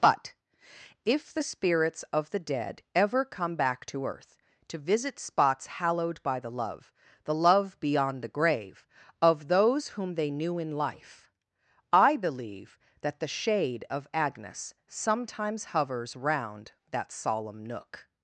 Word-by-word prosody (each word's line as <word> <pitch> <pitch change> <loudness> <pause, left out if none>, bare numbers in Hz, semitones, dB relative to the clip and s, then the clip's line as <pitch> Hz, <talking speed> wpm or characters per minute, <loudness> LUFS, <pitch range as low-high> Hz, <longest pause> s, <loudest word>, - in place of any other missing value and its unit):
But, - - +5 0.7
if 265 +7 +1
the 310 - -1
spirits 165 - +1
of 155 0 0
the 205 - -1
Dead 145 -7 -5
ever 210 +9 +5
come 175 -10 -4
back 130 -4 0
to 135 -1 -5
earth, - - -9 0.3
to 165 - -7
visit 220 - 0
spots 135 -1 +2
hallowed 170 -1 -1
by 130 -2 -1
the 120 -2 -9
love, 120 -1 -6 0.3
the 155 - -1
love 185 +4 +5
beyond 135 -4 +1
the 115 - -9
grave, 145 - 0 0.3
of 165 -3 +5
those 225 +11 +4
whom 185 -3 -5
they 155 -3 -1
knew 165 +5 -3
in 160 -2 -4
life, 145 0 -5 0.6
I 300 - +9
believe 120 - -6 0.2
that 145 0 -4
the 160 - -3
shade 185 - 0
of 140 +1 -5
Agnes 130 - -3
sometimes 215 -1 -2
hovers 130 -5 -1
round 125 -7 -2 0.2
that - - -4
solemn 110 0 -4
nook. 120 +1 -11
155 Hz, 145 wpm, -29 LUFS, 130-185 Hz, 0.7 s, I